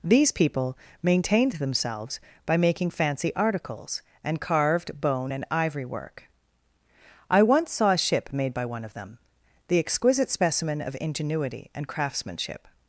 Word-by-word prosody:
These 255 - +6
people 130 -6 0 0.3
maintained 205 +9 +4
themselves 120 -5 -3 0.3
by 165 - +3
making 170 +1 +2
fancy 155 -1 -1
articles, 200 -1 -2 0.2
and 155 +1 -3
carved 160 0 +1
bone 135 -2 -1
and 135 +1 -5
ivory 155 -4 -1
work. - - -11 1.0
I 190 +3 +7
once 280 +9 +5
saw 205 -3 +4
a 185 - +2
ship - - +1
made 135 -2 -2
by 125 0 -3
one 120 -1 -7
of 110 - -13
them 105 +3 -13 0.5
the 175 - +4
exquisite 255 - +2
specimen 160 -4 +1
of 130 -1 -7
ingenuity 155 -2 -4
and 145 0 -6
craftsmanship. 125 - -5
155 Hz, 145 wpm, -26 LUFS, 135-180 Hz, 1.0 s, I